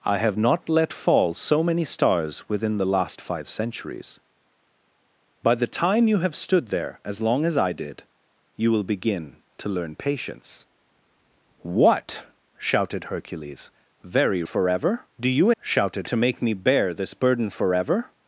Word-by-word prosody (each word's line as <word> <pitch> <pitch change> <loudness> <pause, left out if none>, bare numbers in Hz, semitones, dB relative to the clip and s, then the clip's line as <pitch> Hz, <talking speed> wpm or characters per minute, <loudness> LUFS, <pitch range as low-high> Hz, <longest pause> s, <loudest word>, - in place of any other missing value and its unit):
"I 100 - +1
have 105 0 0
not 120 +10 +2
let 160 0 +3
fall 85 - +3
so 150 - +2
many 170 0 +1
stars 80 - 0
within 110 0 -1
the 95 - 0
last 95 -1 -1
five - - -6
centuries. 115 +2 -7 1.2
By 115 - +5
the 120 0 -1
time 205 - +3
you 215 -2 +3
have 180 -3 -1
stood 180 -9 +1
there - - -4
as 100 +2 -7
long 120 +7 +2
as 165 -3 0
I 90 -8 +3
did, 70 -4 -10 0.5
you 115 +1 +2
will 110 -2 +2
begin 95 - -4 0.2
to - - -5
learn 85 -5 -4
patience!" 140 -3 -6 0.9
"What!" 85 +1 +2 0.3
shouted - - -1
Hercules, 75 -3 -8 0.3
very 90 0 +1
forever, 95 - 0
"do 125 - +2
you 155 - +5
shouted 100 -1 0
to 120 -1 0
make 125 0 +1
me 115 -2 +2
bear 95 -2 +2
this 95 +1 -6
burden 125 -4 +2
forever?" 100 - 0
110 Hz, 150 wpm, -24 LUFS, 95-145 Hz, 1.2 s, By